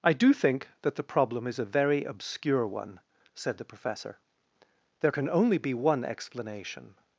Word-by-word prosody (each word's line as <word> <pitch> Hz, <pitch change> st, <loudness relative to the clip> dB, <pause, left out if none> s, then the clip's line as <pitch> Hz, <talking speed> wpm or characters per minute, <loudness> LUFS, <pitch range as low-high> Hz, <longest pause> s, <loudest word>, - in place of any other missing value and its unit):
"I 170 Hz, -, +7 dB
do 255 Hz, -, +7 dB
think 135 Hz, -, +1 dB
that 145 Hz, -, 0 dB
the 150 Hz, -, -4 dB
problem 125 Hz, -5 st, +1 dB
is 125 Hz, -2 st, -5 dB
a -, -, -1 dB
very 140 Hz, +6 st, +3 dB
obscure 135 Hz, -6 st, -1 dB
one," 105 Hz, -, -8 dB, 0.4 s
said -, -, -4 dB
the -, -, -11 dB
Professor; -, -, -8 dB, 0.8 s
"there -, -, +5 dB
can 140 Hz, -1 st, -2 dB
only 190 Hz, +3 st, +4 dB
be 140 Hz, -4 st, -3 dB
one 135 Hz, +1 st, +2 dB
explanation. 105 Hz, -, -9 dB
140 Hz, 165 wpm, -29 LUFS, 120-155 Hz, 0.8 s, I